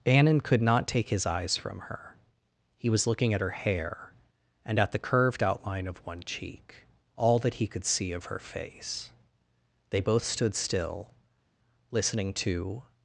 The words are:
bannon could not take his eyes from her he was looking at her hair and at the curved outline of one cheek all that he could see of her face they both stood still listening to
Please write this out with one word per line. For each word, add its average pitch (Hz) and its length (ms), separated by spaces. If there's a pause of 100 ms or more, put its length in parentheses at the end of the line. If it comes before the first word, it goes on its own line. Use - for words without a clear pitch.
bannon 139 380
could 120 200
not 117 260
take - 220
his 98 160
eyes 87 320
from - 240
her - 360 (600)
he 117 140
was 110 160
looking 117 280
at 98 80
her 92 80
hair 87 640 (500)
and 110 140
at 104 140
the 107 60
curved 127 440
outline 95 440
of 90 200
one 87 180
cheek - 640 (280)
all 117 260
that 120 160
he 110 100
could - 180
see - 280
of 87 140
her - 120
face - 720 (800)
they 98 100
both 110 240
stood - 320
still 87 540 (800)
listening 101 440
to 95 480 (220)